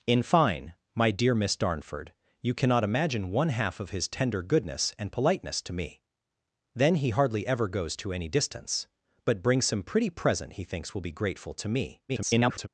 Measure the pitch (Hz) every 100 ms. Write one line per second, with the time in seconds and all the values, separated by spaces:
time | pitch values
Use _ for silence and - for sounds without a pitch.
0 | - 123 120 170 139 73 71 - _ 113
1 | 113 101 120 117 101 - 95 78 - 73
2 | 73 _ _ _ 120 120 127 120 104 123
3 | 165 120 92 104 165 117 101 - 101 95
4 | - - 127 101 87 156 82 67 - -
5 | 101 - 143 190 73 - - 87 82 -
6 | _ _ _ _ _ _ _ 110 143 180
7 | 135 104 139 110 98 127 104 98 80 -
8 | 101 90 82 139 - 120 - - - _
9 | _ _ - 104 110 127 - 107 - 220
10 | 226 - 143 92 71 - 90 90 - 101
11 | 85 78 101 82 80 73 101 127 - -
12 | - 131 - 117 120 - 101